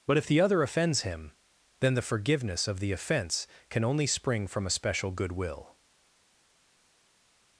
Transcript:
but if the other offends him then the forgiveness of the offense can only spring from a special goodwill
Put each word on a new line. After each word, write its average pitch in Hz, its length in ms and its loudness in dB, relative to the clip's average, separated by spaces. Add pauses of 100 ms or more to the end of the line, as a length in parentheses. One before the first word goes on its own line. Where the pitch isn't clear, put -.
but 143 100 4
if 147 100 0
the 151 140 4
other 190 220 4
offends 165 380 0
him 80 320 -8 (460)
then 131 160 4
the 123 60 2
forgiveness 113 680 0
of 98 120 -4
the 98 120 0
offense 95 560 -2 (220)
can 113 140 0
only 143 220 0
spring 110 420 -2
from 101 180 -4
a 90 40 -4
special 98 420 -2
goodwill 90 680 -6 (1800)